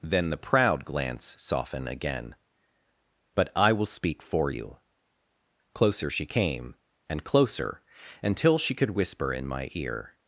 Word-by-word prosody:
Then 85 +1 +1
the 75 - -3
proud - - +4
glance 65 -4 -3
soften 65 -1 -2
again. 65 -2 -6 1.0
"But - - +2
I 105 - +7
will 105 -1 +1
speak 90 -6 -1
for 70 - -1
you." 65 - -8 1.0
Closer 100 -8 +2
she - - -1
came, - - -1 0.3
and 75 -2 -5
closer, 140 -5 +2 0.4
until 160 +11 +4
she 135 -4 +1
could 135 +1 +1
whisper 85 -8 -1
in 65 +1 -6
my 65 0 -5
ear. - - -6
75 Hz, 140 wpm, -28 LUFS, 65-105 Hz, 1.0 s, I